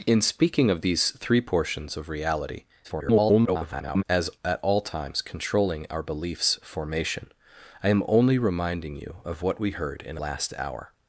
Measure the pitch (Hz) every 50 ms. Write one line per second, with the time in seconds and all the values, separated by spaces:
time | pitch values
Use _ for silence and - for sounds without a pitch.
0 | - - 117 110 104 - - _ 170 175 - - 135 107 92 82 - 92 85 80
1 | - - - - - - 117 120 120 - 92 85 80 - - 78 76 76 - 82
2 | 76 82 80 73 78 80 80 76 69 - - - - _ _ _ _ - - 78
3 | - - 113 107 107 107 101 110 117 110 92 82 80 78 - - - 73 73 98
4 | 95 - 90 90 85 90 - _ - 90 87 - - 98 101 104 101 - - 80
5 | 73 69 71 - - - - 82 - - - 104 101 92 82 76 76 - - 82
6 | 76 - 78 76 82 87 90 - - - - - - - - 82 78 76 78 80
7 | 85 - - - - - _ _ _ _ - - - - - - - 101 104 101
8 | - - 107 113 123 127 131 127 120 104 87 87 87 87 87 87 82 76 71 71
9 | - - - - - 87 85 - 90 92 - - 110 101 92 - 78 71 69 -
10 | - - 78 76 71 76 71 - - - - - 69 69 62 - - - _ _
11 | _